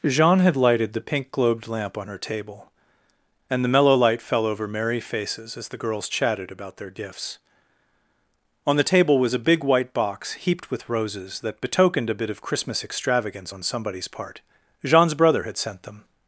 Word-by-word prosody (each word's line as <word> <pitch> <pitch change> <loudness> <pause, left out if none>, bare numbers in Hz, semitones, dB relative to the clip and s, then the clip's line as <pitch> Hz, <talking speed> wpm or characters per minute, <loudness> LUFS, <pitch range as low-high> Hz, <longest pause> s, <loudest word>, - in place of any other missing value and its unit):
Jean 155 +6 +5
had 180 -5 +4
lighted 120 -4 +3
the 115 - -4
pink 135 -3 -4
globed 115 -3 0
lamp 110 -3 -5
on 105 -2 -8
her 100 -1 -10
table 105 0 -8 0.8
and 125 -1 0
the - - 0
mellow 135 +1 +6
light 120 -2 +3
fell 115 -1 -1
over 110 0 -3
merry 110 +3 -3
faces 110 +2 -6
as 115 -2 -9
the - - -11
girls 110 -4 -4
chatted - - -2
about - - -13
their - - -11
gifts. - - -9 1.3
On 145 0 +3
the 145 - +5
table 175 -7 +5
was 125 -1 +1
a 125 - 0
big 165 +8 +3
white 130 -2 +1
box 100 -1 -3
heaped 175 -1 -3
with - - -6
roses 105 -5 -5
that 110 -2 -7
betokened 125 -1 +2
a 110 - -1
bit 110 +1 -5
of 105 - -8
Christmas - - -3
extravagance 105 -7 -3
on 95 -2 -15
somebody's 105 -3 -4
part. - - -12 0.4
Jean's 165 0 +6
brother 165 +1 +4
had - - -9
sent 100 -5 -5
them 105 +1 -16
115 Hz, 190 wpm, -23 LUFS, 105-135 Hz, 1.3 s, mellow